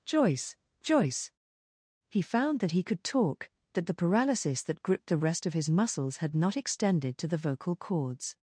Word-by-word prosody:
"Joyce! 240 - +2 0.3
Joyce!" 265 - +2 0.8
He 200 - +1
found 255 - +1
that 190 -6 0
he 185 +2 +2
could 190 -1 -3
talk, 255 -5 0 0.2
that 185 -3 -1
the 190 - -1
paralysis 185 - +2
that 160 0 -5
gripped 190 0 0
the 175 - +3
rest 160 +3 0
of 175 - -2
his 160 -1 0
muscles 160 - +1
had 160 -2 -3
not 180 - +2
extended 180 - 0
to 165 - -3
the 170 - 0
vocal 155 +3 -3
cords. 140 -9 -4
175 Hz, 175 wpm, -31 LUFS, 155-210 Hz, 0.8 s, the